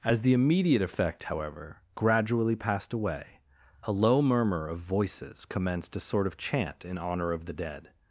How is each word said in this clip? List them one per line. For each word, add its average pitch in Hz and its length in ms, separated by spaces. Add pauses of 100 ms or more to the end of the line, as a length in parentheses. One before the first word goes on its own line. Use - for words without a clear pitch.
As 113 180
the 127 120
immediate 147 480
effect, 87 440
however, 78 560 (120)
gradually 113 600
passed 107 360
away, 98 500 (420)
a - 80
low 110 280
murmur 117 480
of 85 120
voices 95 680
commenced 90 500
a 95 40
sort 98 260
of 92 120
chant 95 460
in 90 140
honor 87 340
of 82 140
the 85 80
dead. 76 380 (180)